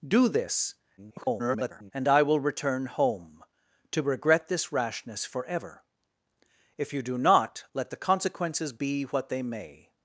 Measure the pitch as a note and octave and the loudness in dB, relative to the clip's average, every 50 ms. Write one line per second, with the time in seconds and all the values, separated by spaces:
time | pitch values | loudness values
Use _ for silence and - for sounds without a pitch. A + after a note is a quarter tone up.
0 | - C3+ E3 A#3+ B3+ G#3+ C#3 C3 G2 F2 - - - - - _ _ _ _ - | 0 4 4 6 6 6 4 0 0 0 -2 -4 -4 -4 -8 _ _ _ _ -20
1 | G2+ G#2+ _ - - C3+ A#2 G2+ A#2+ A#2+ C3 G#2+ B2+ A#2+ - - G#2+ G2 - C#3 | -20 -18 _ -6 -4 -2 -2 0 0 -2 0 0 -2 -6 -6 -12 -20 -10 -8 -2
2 | C3 C#3+ C#3 D3 D3+ C#3+ D3+ D3+ C3 D3 C#3 - - C#3 C3 C3 C3+ B2 - - | 2 4 6 6 6 4 2 2 2 -2 -2 0 -2 -2 -2 -2 -4 -6 0 0
3 | C#3+ B2+ A2 F#2 E2+ D#2+ D2+ D#2 - _ _ _ _ _ _ _ _ _ - E3 | 2 2 0 -2 -10 -18 -20 -20 -20 _ _ _ _ _ _ _ _ _ -4 -2
4 | C#3 C#3 C3+ A2+ - D#3 D#3+ E3 - - F#3 D#3+ - - D3+ C3 A#2+ A2+ G#2+ - | -2 -2 -4 0 4 4 4 4 4 -4 -4 -4 -4 -2 -2 -2 -2 -2 -6 -10
5 | - B2 G#2+ G2+ - - - B2+ - - F3 E3 A2+ E2+ D#2 - _ _ _ _ | -12 -10 -10 -10 -10 -6 -6 -8 -6 -4 -6 -6 -6 -10 -16 -18 _ _ _ _
6 | _ _ _ _ _ _ _ _ _ _ _ _ _ _ _ - C#3+ - C#3+ C#3 | _ _ _ _ _ _ _ _ _ _ _ _ _ _ _ -8 -8 -6 -6 -6
7 | A#2+ B2 B2+ B2 C3 E3+ G3 D#3 A2 - _ - - _ _ C3+ B2+ - - - | -4 -4 -4 2 6 6 6 6 6 2 _ -16 -20 _ _ -8 -6 -6 -8 -6
8 | - - F#3+ F#3 - F#3 - - F3+ E3 D3 - D#3+ D3 A#2+ - C#3+ C#3 C#3+ C#3+ | 0 0 0 2 0 -4 -2 -2 -4 -4 -2 -4 -6 -6 -4 -4 -4 -2 -2 -4
9 | C#3 B2+ - C3+ B2+ _ C3 C3 B2+ A#2+ A#2 G#2+ F2+ D2+ C#2+ - _ _ _ _ | -4 -2 -2 -4 -2 _ -4 -4 -4 -6 -6 -8 -10 -12 -16 -20 _ _ _ _